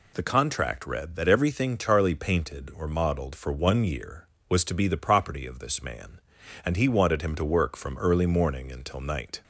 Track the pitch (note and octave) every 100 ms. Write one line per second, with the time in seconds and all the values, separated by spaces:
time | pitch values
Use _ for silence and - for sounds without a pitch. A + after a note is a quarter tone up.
0 | _ - F2 B2+ D3 - B1 G1+ C#2 B1
1 | D2+ E2 E2+ G#2+ D3 C3+ C3 A2+ - G#2
2 | F#2+ D2+ - F2+ D2+ C#2 C#2 - D2+ D#2
3 | D#2+ C#2+ C#2 - - C#2+ F2 A#2 G#2 B1+
4 | G1+ - _ _ _ F2+ - F2 G2 E2+
5 | - G#2 - C#2+ B1+ B1 A#1+ - C2 A1
6 | - - _ _ - - - F2 C3 A2
7 | F2 D2+ D#2 D2+ D2+ E2+ D#2 - - C2
8 | F2+ F2 F2+ F2 E2+ C2 C2 B1+ B1 C2
9 | C2+ D2 G#1+ -